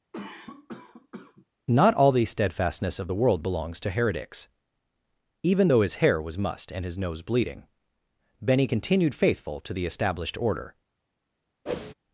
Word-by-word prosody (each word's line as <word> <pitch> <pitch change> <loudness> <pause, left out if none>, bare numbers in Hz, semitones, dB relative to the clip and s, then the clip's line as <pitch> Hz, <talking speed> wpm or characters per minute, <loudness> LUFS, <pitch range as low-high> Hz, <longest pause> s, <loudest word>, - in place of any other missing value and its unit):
Not 225 - +7
all 140 -5 +6
the 125 -3 +2
steadfastness 100 - 0
of - - -7
the - - -4
world - - +2
belongs 85 -1 -4
to 105 - -3
heretics. 115 +3 -2 1.0
Even 195 +2 +4
though 125 -9 +5
his 95 - +1
hair 80 - +3
was 80 +3 -9
mussed 100 -1 -3
and 95 0 -7
his 90 -1 -6
nose 85 -4 -6
bleeding, 115 +4 -2 0.7
Benny 130 0 +3
continued 155 - +1
faithful - - -1
to - - -8
the 90 -1 -4
established 85 -2 -2
order. - - -3
100 Hz, 135 wpm, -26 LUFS, 85-130 Hz, 1.0 s, Not